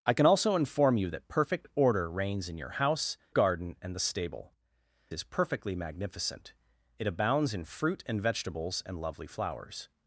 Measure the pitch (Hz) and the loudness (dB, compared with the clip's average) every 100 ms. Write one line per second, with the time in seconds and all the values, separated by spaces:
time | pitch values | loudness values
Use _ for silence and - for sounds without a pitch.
0 | - 123 151 190 220 185 143 - 139 117 | 2 6 6 6 4 2 2 4 4 4
1 | 92 80 _ - 147 180 - - 131 101 | 0 -4 _ -2 0 -2 -4 2 4 4
2 | 85 90 98 101 90 82 64 - 139 156 | 0 -2 -2 -4 -6 -8 -8 -2 0 0
3 | - - _ - 98 85 87 - 95 85 | -4 -8 _ 2 4 2 -4 -8 -8 -4
4 | - - 85 60 - _ _ _ _ _ | -4 -2 -4 -6 -14 _ _ _ _ _
5 | _ 80 - - 175 131 104 90 82 78 | _ -10 -6 -2 -2 -2 -4 -4 -6 -6
6 | 98 - - - - _ _ _ _ _ | -8 -6 -8 -8 -16 _ _ _ _ _
7 | 104 87 107 143 147 104 80 - 156 190 | -4 0 0 2 0 -2 -8 -2 -2 -2
8 | - 107 107 113 - 82 85 - - 90 | -2 0 0 0 -4 -4 -4 -6 -6 -6
9 | 80 78 78 - 95 64 - - - _ | -6 -6 -10 -6 -6 -6 -12 -14 -16 _